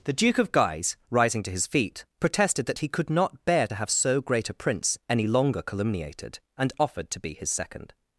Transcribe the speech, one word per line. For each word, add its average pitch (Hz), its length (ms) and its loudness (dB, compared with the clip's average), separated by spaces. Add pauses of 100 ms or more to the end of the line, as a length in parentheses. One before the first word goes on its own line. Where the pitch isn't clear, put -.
The 143 80 -2
Duke 233 260 4
of 220 120 0
Guise, 87 460 0 (140)
rising 117 320 4
to 95 80 -6
his 92 160 -2
feet, - 380 -2 (140)
protested 175 460 2
that - 140 -4
he 156 80 -2
could 156 240 -4
not 170 340 0
bear 160 220 4
to 104 100 -6
have 107 140 -4
so 135 320 2
great 117 260 0
a 101 60 -8
prince - 440 -2 (120)
any 113 180 2
longer 127 340 2
calumniated, 98 800 -4 (180)
and 131 220 -2
offered 147 300 -2
to 92 100 -8
be 78 140 -8
his - 160 -8
second. - 440 -8 (240)